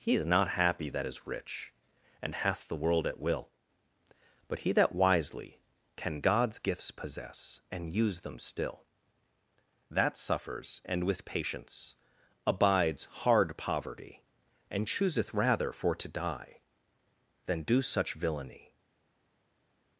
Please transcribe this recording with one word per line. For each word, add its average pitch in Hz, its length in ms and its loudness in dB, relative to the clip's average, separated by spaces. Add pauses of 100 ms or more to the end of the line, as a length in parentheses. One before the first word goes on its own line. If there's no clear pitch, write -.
He - 140 2
is 82 100 2
not 90 320 4
happy 87 320 2
that 69 160 -2
is 64 240 -6
rich, - 460 -8 (480)
And 78 120 -4
hath - 360 -4
the 85 60 0
world 80 300 2
at 73 140 -2
will, 76 300 0 (960)
But 156 120 -6
he 185 120 -2
that 202 240 4
wisely 85 640 2 (380)
can - 240 -4
God's 107 360 2
gifts - 320 -4
Possess - 720 -10 (100)
and 85 220 -6
use 101 300 0
them 67 180 -10
still: - 460 -4 (1040)
That 101 260 2
suffers - 680 -2
and 90 180 0
with 92 220 0
patience - 720 -8 (500)
Abides 95 680 4
hard 104 460 4
poverty, - 680 -6 (460)
And 101 180 0
chooseth 151 460 0
rather 104 360 2
for 85 240 0
to - 140 -4
die; 73 540 -6 (840)
Than 82 200 -2
do 123 180 4
such - 320 -2
villainy. 76 580 -4 (1300)